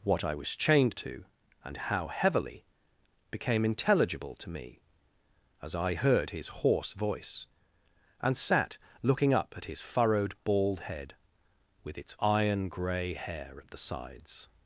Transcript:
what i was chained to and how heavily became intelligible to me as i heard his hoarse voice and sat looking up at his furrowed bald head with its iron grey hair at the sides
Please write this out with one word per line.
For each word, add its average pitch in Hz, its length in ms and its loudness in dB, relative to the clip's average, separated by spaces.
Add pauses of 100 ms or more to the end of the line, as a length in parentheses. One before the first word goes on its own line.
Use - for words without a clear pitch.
what 92 200 2
i 80 100 -2
was 73 220 -6
chained 143 420 4
to - 280 -10 (380)
and 73 140 -10
how 87 300 -4
heavily 85 560 -2 (680)
became 110 340 0
intelligible 107 760 2
to - 120 -12
me 67 320 -10 (800)
as 80 140 -6
i 90 180 0
heard 87 380 2
his - 160 -8
hoarse - 460 0
voice 101 520 -4 (720)
and 131 160 0
sat - 440 2 (240)
looking 135 280 4
up 110 240 2
at 87 100 -10
his - 140 -8
furrowed 107 540 2 (100)
bald 98 380 2
head 71 320 -10 (680)
with 76 160 -8
its - 200 -12
iron 104 480 2
grey 90 460 -2
hair 71 460 -8
at - 100 -20
the - 80 -12
sides - 720 -8 (160)